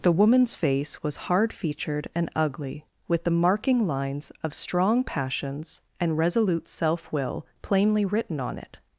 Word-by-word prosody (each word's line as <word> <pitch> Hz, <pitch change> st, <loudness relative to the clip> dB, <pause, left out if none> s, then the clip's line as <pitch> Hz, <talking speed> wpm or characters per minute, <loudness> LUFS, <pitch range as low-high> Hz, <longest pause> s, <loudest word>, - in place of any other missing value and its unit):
The 175 Hz, -, +6 dB
woman's 230 Hz, +7 st, +5 dB
face 145 Hz, -1 st, -1 dB
was 150 Hz, -2 st, -4 dB
hard 210 Hz, +6 st, +2 dB
featured 150 Hz, -3 st, -4 dB
and 170 Hz, -1 st, -1 dB
ugly, 150 Hz, -1 st, -2 dB, 0.2 s
with 170 Hz, 0 st, 0 dB
the 175 Hz, -, +1 dB
marking 210 Hz, +8 st, +3 dB
lines 140 Hz, -2 st, -3 dB
of 160 Hz, -2 st, -3 dB
strong 200 Hz, +11 st, +2 dB
passions 140 Hz, -, -4 dB, 0.2 s
and 165 Hz, -3 st, 0 dB
resolute 175 Hz, +1 st, +1 dB
self 165 Hz, +1 st, -1 dB
will 135 Hz, -4 st, -3 dB, 0.2 s
plainly 205 Hz, +1 st, +3 dB
written 195 Hz, -6 st, -2 dB
on 125 Hz, -, -4 dB
it. -, -, -14 dB
170 Hz, 155 wpm, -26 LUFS, 150-200 Hz, 0.2 s, The